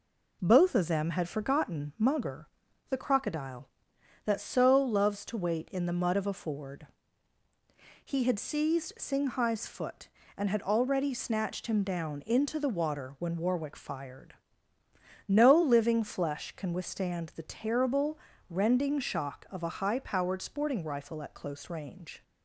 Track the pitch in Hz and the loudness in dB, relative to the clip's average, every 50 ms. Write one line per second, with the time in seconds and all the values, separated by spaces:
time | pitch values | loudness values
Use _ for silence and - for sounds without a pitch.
0 | _ _ _ _ _ _ _ _ 185 170 226 269 359 359 - 214 165 156 165 151 | _ _ _ _ _ _ _ _ 4 8 8 8 8 6 4 2 2 2 0 0
1 | 156 165 156 185 175 - - - 208 - 269 302 320 - - 147 147 147 - - | 0 0 0 -2 -2 -2 -4 -4 0 0 0 0 0 -2 -4 -6 -6 -8 -2 0
2 | 214 254 302 302 214 147 131 143 156 _ _ _ _ _ _ _ _ _ 269 262 | 0 2 2 0 -2 -4 -6 -8 -14 _ _ _ _ _ _ _ _ _ -6 -6
3 | - - 277 262 - 190 156 151 135 135 127 123 139 _ _ _ _ _ _ _ | 0 0 0 2 2 -2 -4 -4 -6 -8 -10 -12 -14 _ _ _ _ _ _ _
4 | _ _ _ _ _ - 202 202 - - - 247 247 254 262 277 277 254 220 196 | _ _ _ _ _ -2 -2 -2 -2 -2 2 4 6 8 6 6 4 2 2 2
5 | 202 208 202 - - - - 208 175 175 170 160 - - - 185 175 175 175 175 | 2 2 0 -2 -10 -8 -6 -2 -2 0 -2 -2 -4 -6 -4 -2 -2 -2 0 0
6 | 180 175 180 202 185 202 190 - - 160 143 139 139 135 139 - 147 - _ _ | 0 2 2 0 0 -2 -6 -4 -6 -6 -6 -6 -8 -12 -12 -14 -18 -20 _ _
7 | _ _ _ _ _ _ _ _ _ _ _ _ _ _ _ _ - - - - | _ _ _ _ _ _ _ _ _ _ _ _ _ _ _ _ -20 -20 -20 -20
8 | _ - - 269 240 247 233 202 - - - 294 302 311 330 339 320 - - - | _ -2 0 2 2 2 2 0 -2 -4 -2 0 2 2 2 0 -2 -4 -12 -12
9 | - - 277 277 285 269 - 269 240 233 226 214 - - - - 165 127 - _ | -6 -2 -2 0 0 -2 0 0 0 0 0 -2 -6 -12 -8 -6 -8 -8 -8 _
10 | - - _ _ - - - - 208 196 190 - - - 214 233 254 254 277 269 | -20 -20 _ _ -20 -20 -6 -4 -2 0 0 -2 0 2 2 2 2 2 0 0
11 | 277 285 254 - - - 226 214 220 - - - - - 220 208 190 202 185 175 | 0 -2 -4 -4 -4 -4 -2 -2 -2 -4 -6 -8 -4 -2 0 0 0 0 -2 -2
12 | 165 156 147 143 - - 226 262 294 285 - 311 285 277 208 170 165 156 147 143 | -2 -4 -6 -8 -4 0 2 2 2 0 -2 -2 -2 -2 0 0 0 0 -2 -4
13 | 127 131 139 _ 175 170 170 165 165 180 185 165 160 143 - - - - 143 131 | -6 -10 -8 _ -4 -4 -2 -2 0 0 0 -2 -4 -6 -10 -12 -10 -10 -10 -8
14 | 139 127 127 135 - - - _ _ _ _ _ _ _ _ _ _ _ _ _ | -10 -12 -14 -16 -18 -20 -20 _ _ _ _ _ _ _ _ _ _ _ _ _
15 | _ - - - - - 190 208 233 254 294 339 330 277 240 233 214 233 226 233 | _ -20 -20 -16 -2 2 6 8 10 10 8 8 6 6 4 4 4 4 2 0
16 | 214 - - - 175 156 147 - - - - - - 180 170 180 185 - - - | -2 -2 -2 -2 -2 -2 -2 -6 -8 -12 -10 -6 -4 -2 -2 -4 -4 -6 -6 -4
17 | 190 180 175 170 170 156 - - - - - - - 214 233 247 262 247 254 277 | -4 -2 -2 -4 -6 -8 -10 -12 -14 -12 -14 -8 -4 -2 0 2 2 2 2 2
18 | 285 302 311 - - - - - _ _ 165 180 202 226 247 247 285 277 294 294 | 0 0 -2 -6 -16 -20 -20 -20 _ _ -2 2 4 4 4 4 2 0 0 -2
19 | - - - 170 147 143 - - - - - 175 170 165 - - 196 196 226 269 | -2 -2 -2 -2 -2 -4 -6 -10 -14 -10 -6 -4 -4 -4 -4 -2 -2 -2 -2 -2
20 | - - - 185 180 180 185 185 - - _ 285 294 302 269 190 156 156 143 143 | -4 -2 -2 0 0 0 -2 -4 -6 -8 _ -2 -2 0 -2 -2 -2 -4 -6 -6
21 | - - 165 156 147 - - - - 147 143 - - - 170 160 151 131 - - | -6 -8 -8 -8 -8 -10 -12 -8 -8 -8 -8 -8 -8 -8 -8 -8 -8 -10 -12 -14
22 | 165 - - - _ _ _ _ | -16 -16 -16 -18 _ _ _ _